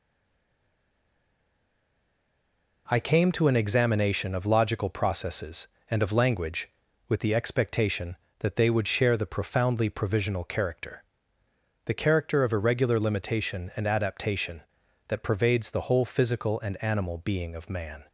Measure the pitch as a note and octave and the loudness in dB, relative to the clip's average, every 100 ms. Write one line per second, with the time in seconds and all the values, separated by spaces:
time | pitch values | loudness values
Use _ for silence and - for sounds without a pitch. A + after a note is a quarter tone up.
0 | _ _ _ _ _ _ _ _ _ _ | _ _ _ _ _ _ _ _ _ _
1 | _ _ _ _ _ _ _ _ _ _ | _ _ _ _ _ _ _ _ _ _
2 | _ _ _ _ _ _ _ _ - A#2+ | _ _ _ _ _ _ _ _ -2 -2
3 | - D#3+ F3+ - D3+ B2 G#2 A#2+ A#2+ G#2+ | 2 4 4 4 4 4 2 2 4 2
4 | G#2 G2 G2 F#2+ G2 A2 G#2+ A#2 G2 - | 2 0 -2 -2 2 4 4 0 -4 0
5 | G2+ F#2+ F2+ - D#2 - - _ _ G#2+ | 0 0 -2 -2 -2 -8 -8 _ _ 0
6 | G2+ G#2+ B2+ G2 D#2+ - - _ _ _ | 2 2 2 0 -4 -6 -10 _ _ _
7 | _ G#2+ G#2+ G#2+ - - A2+ - G#2 - | _ -2 2 0 0 -2 -2 0 0 -2
8 | F2 F2 _ _ G#2+ - A#2 A#2 G#2+ - | -6 -12 _ _ -4 2 2 2 0 2
9 | B2 A#2 G#2 - - C3 B2 A#2 A2 - | 2 2 -2 -4 -2 0 2 0 -2 -2
10 | G2+ G#2+ G2 F#2+ E2+ - F#2 - - - | -2 0 0 -4 -4 -2 -2 -4 -14 -14
11 | _ _ _ _ _ _ _ _ - A2+ | _ _ _ _ _ _ _ _ -6 -2
12 | D#3 D#3 - D3 B2+ G#2+ A2+ B2 B2+ A#2 | 2 2 2 0 2 2 0 2 2 2
13 | G#2+ G#2 - A2+ - F#2+ F2+ - G#2 G#2+ | 2 -2 -2 -4 -4 -6 -8 -4 -2 0
14 | G2 - A2 G2 - E2 _ _ _ _ | -2 -4 -4 -2 -6 -10 _ _ _ _
15 | - G#2 - G#2 A#2 A#2+ A2 G2+ - B2+ | -8 -6 -2 2 2 2 0 -4 0 0
16 | B2 - B2 A#2+ A2 G#2+ G#2+ F#2+ A2 G#2+ | 2 0 0 0 -2 -4 -4 -4 -2 -2
17 | F2+ E2+ G#2 F#2+ E2+ E2 - F#2 D#2+ D2 | -2 -4 -4 -4 -4 -10 -8 -8 -8 -14
18 | - | -18